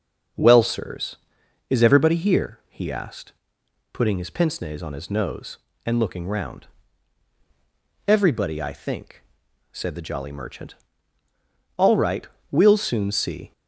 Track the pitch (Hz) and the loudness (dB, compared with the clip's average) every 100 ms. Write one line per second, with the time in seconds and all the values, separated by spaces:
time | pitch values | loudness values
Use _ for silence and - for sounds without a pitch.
0 | _ _ _ - 117 120 107 - - - | _ _ _ 4 8 8 6 -6 -10 -12
1 | - - _ _ _ _ _ 123 117 135 | -12 -14 _ _ _ _ _ 4 4 4
2 | 156 165 190 147 65 - _ - 85 60 | 2 0 2 0 0 -12 _ -8 -6 -6
3 | 52 - - _ _ _ _ _ _ - | -10 -16 -20 _ _ _ _ _ _ -2
4 | 113 92 87 - 165 - 80 76 82 73 | -2 0 -6 -2 -2 -2 -8 -6 -8 -8
5 | - 104 90 - - - _ _ - 120 | -4 -2 -2 -4 -12 -20 _ _ -4 -2
6 | 110 90 87 104 69 - - _ _ _ | -2 -4 -6 -6 -6 -12 -20 _ _ _
7 | _ _ _ _ _ _ _ _ _ _ | _ _ _ _ _ _ _ _ _ _
8 | - 208 196 110 90 76 73 73 - 107 | 2 4 4 2 -4 -4 -6 -8 -8 -8
9 | - - _ _ _ _ _ - 90 78 | -10 -20 _ _ _ _ _ -8 -8 -6
10 | 80 76 71 69 62 - - - _ _ | -8 -8 -6 -10 -12 -12 -16 -16 _ _
11 | _ _ _ _ _ _ _ - 196 202 | _ _ _ _ _ _ _ 0 2 4
12 | 98 95 - _ _ 143 208 208 - 110 | 0 -2 -8 _ _ 4 6 4 0 -2
13 | 101 - - 80 98 _ | -2 -4 -6 -8 -12 _